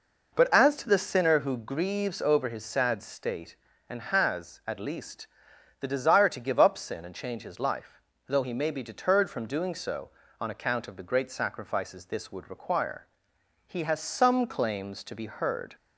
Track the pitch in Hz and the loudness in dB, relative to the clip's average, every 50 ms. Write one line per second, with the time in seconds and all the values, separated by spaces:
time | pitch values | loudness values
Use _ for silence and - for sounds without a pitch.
0 | _ _ _ _ _ _ _ - 165 - - 196 240 294 294 - - 220 202 185 | _ _ _ _ _ _ _ 4 4 6 8 8 8 6 4 2 2 2 2 2
1 | - - - 185 175 165 160 147 120 139 131 120 110 110 135 147 180 196 202 202 | 2 0 2 4 6 6 4 4 4 0 -4 -4 -4 -6 -4 -2 -2 -2 0 -2
2 | 202 196 175 - - 151 151 143 131 120 117 110 - - - 139 127 123 117 101 | -2 -2 -4 -2 2 4 4 4 2 0 -6 -6 -8 -4 0 0 2 2 0 -2
3 | - - - - - 123 98 82 82 - - _ _ _ _ _ _ _ 120 120 | -6 -16 -18 -6 -4 -4 -4 -4 -8 -12 -18 _ _ _ _ _ _ _ -10 -10
4 | - - 190 196 180 135 95 87 87 - - - _ - 107 92 101 135 170 147 | -6 0 2 2 2 2 0 -2 -6 -12 -18 -12 _ -8 -6 -4 -4 -6 -6 -6
5 | - - - - - _ _ _ _ - - - _ _ _ _ - 131 135 135 | -8 -12 -16 -16 -18 _ _ _ _ -20 -20 -20 _ _ _ _ -6 -4 -4 2
6 | 123 156 170 202 208 185 - 139 117 139 123 131 160 202 196 - - - 107 82 | 4 6 6 8 6 4 2 -2 -4 0 6 6 6 6 6 0 -8 -8 -8 -8
7 | 85 90 90 - - 127 120 110 - 101 90 - 127 135 - - - - _ _ | -8 -10 -10 -8 -6 -6 -6 -6 -8 -12 -6 -4 -2 -2 -2 -4 -8 -16 _ _
8 | _ _ _ _ _ - 135 139 131 131 117 123 147 160 143 139 120 - 110 - | _ _ _ _ _ 0 0 0 0 0 -2 -2 -2 -2 -2 -4 -8 -8 -12 -4
9 | - 185 190 202 196 - - 123 113 104 131 156 180 185 165 - - - 82 69 | 0 2 4 4 2 0 -4 -8 -6 -4 -2 -2 -2 -4 -6 -6 -6 -6 -6 -6
10 | - - _ _ _ _ _ _ 110 110 104 - - 127 123 120 - - 95 95 | -8 -12 _ _ _ _ _ _ -6 -6 -6 -4 -2 -2 -2 -2 -4 -8 -12 -12
11 | 90 87 123 127 127 117 - - 120 101 - - 104 - - 101 95 - - 92 | -6 0 0 0 0 0 -4 -4 -4 -4 -4 -8 -8 -2 -2 -2 -2 -4 -10 -16
12 | - _ - 107 - - 101 92 85 - 92 _ - - 180 156 117 67 - - | -8 _ -6 -6 -6 -8 -10 -12 -10 -10 -14 _ -4 -2 -2 -2 -2 -2 -6 -12
13 | - _ _ _ _ _ _ _ _ _ _ _ _ _ - 180 156 151 160 151 | -16 _ _ _ _ _ _ _ _ _ _ _ _ _ -6 -4 -2 -2 -2 -2
14 | - - - - 262 247 247 254 247 240 - - 123 110 107 98 98 101 98 - | -4 -10 2 4 4 4 6 2 0 -2 0 -2 0 0 0 -2 -4 -8 -10 -10
15 | - - 107 107 113 101 - - 170 143 98 55 50 - - _ _ _ _ | -12 -12 -10 -10 -10 -10 -6 -4 -2 -2 -2 -4 -6 -10 -16 _ _ _ _